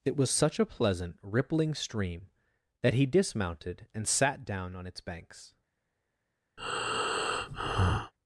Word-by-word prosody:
It 135 - -1
was 135 -2 +3
such 155 +4 +3
a 220 - +5
pleasant, 90 - -2
rippling 145 +9 0
stream 95 -7 -5 0.5
that - - +4
he 135 +4 +5
dismounted 110 - -1
and 110 -1 -7
sat 135 -1 +3
down 95 -4 -6
on 90 0 -12
its 90 - -12
banks. - - -14
110 Hz, 115 wpm, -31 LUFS, 90-140 Hz, 0.5 s, a